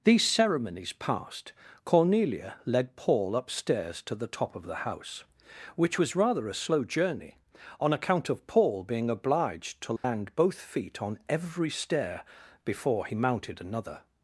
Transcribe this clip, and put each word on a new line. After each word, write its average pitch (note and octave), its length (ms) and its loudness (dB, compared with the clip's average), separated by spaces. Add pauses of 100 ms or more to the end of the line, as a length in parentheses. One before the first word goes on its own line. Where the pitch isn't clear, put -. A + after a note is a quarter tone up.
These A3+ 240 8
ceremonies A#2+ 640 0
passed, - 600 -6 (300)
Cornelia E3+ 800 4
led B2+ 300 2
Paul G#2 400 2
upstairs G#2+ 680 -2
to - 120 -6
the A2 140 -6
top - 260 -6
of E2 80 -10
the E2 240 -6
house; - 380 -8 (500)
which E3+ 240 0
was E3 180 2
rather F#3+ 320 2
a - 160 -6
slow D3+ 220 2
journey, D#3 540 -2 (420)
on D3+ 120 4
account E3+ 360 2
of - 160 -2
Paul A#2+ 380 4
being A#2 260 -2
obliged A#2 720 -2
to - 120 -6
land A2+ 420 -4
both F#3 240 2
feet - 420 -8
on G#2 160 -4 (100)
every E3 440 -2
stair, G2+ 520 -4 (400)
before G#2+ 440 -2
he - 100 -6
mounted A#2 460 -2
another. F2+ 420 -8 (220)